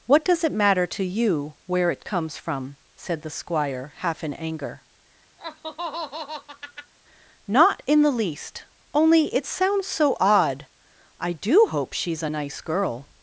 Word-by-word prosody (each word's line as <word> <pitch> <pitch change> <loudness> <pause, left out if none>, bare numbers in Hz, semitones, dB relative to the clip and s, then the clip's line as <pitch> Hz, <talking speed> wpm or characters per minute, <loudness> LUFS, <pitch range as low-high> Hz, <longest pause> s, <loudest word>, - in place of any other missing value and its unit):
"What 295 +4 +5
does 350 -2 +2
it 320 - +2
matter 195 -4 +3
to 195 +2 -4
you 180 -7 -1
where 180 -1 +1
it - - -6
comes 165 -6 -3
from?" 140 -3 -6 0.2
said 165 -4 -6
the 155 - -8
squire, 145 -4 -4
half 165 -3 -3
in 150 - -3
anger. 160 -1 -7 2.6
"Not - - +5
in 300 0 +5
the 295 -1 +4
least; 200 -11 -5 0.3
only 320 +1 +4
it 270 +2 0
sounds 390 +1 0
so 295 -4 +2
odd. 155 -9 +3 0.5
I 175 - -2
do 315 - +4
hope - - -3
she's 165 -3 -3
a 155 - -1
nice 150 -2 -5
girl." 160 -7 -3
180 Hz, 145 wpm, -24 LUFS, -, 2.6 s, What